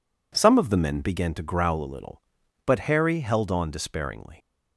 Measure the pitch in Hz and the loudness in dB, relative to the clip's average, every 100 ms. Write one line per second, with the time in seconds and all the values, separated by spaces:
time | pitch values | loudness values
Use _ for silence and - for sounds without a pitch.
0 | _ _ _ - 214 254 135 95 78 71 | _ _ _ 4 6 6 4 2 2 -2
1 | 69 90 85 82 78 87 87 80 69 67 | -4 -2 -2 -4 -4 0 0 0 -4 -10
2 | - - _ _ _ _ - 123 - 151 | -14 -18 _ _ _ _ 0 0 2 0
3 | 165 165 113 113 95 90 82 76 - 82 | 2 -2 0 0 2 0 -2 -6 -8 -6
4 | 69 53 - 85 _ _ _ | -6 -8 -16 -20 _ _ _